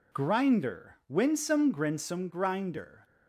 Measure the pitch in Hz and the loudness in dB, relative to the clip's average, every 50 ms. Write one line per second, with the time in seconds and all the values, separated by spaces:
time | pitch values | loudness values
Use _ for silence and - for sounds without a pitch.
0 | _ _ _ - 139 151 208 240 277 277 247 202 135 117 90 82 - - - _ | _ _ _ -4 0 0 2 2 4 4 4 4 2 -2 -6 -8 -16 -20 -20 _
1 | _ _ 131 175 240 294 311 302 - - 311 294 302 285 196 139 156 151 156 151 | _ _ 0 2 2 2 0 0 0 0 2 2 4 2 2 2 0 0 0 -2
2 | - - 180 175 185 175 - 170 190 190 185 190 196 185 151 113 87 - - - | -4 -6 -6 -6 -6 -6 -4 -2 -2 -2 -2 -2 -4 -6 -6 -8 -12 -12 -20 -20
3 | - _ _ _ _ | -20 _ _ _ _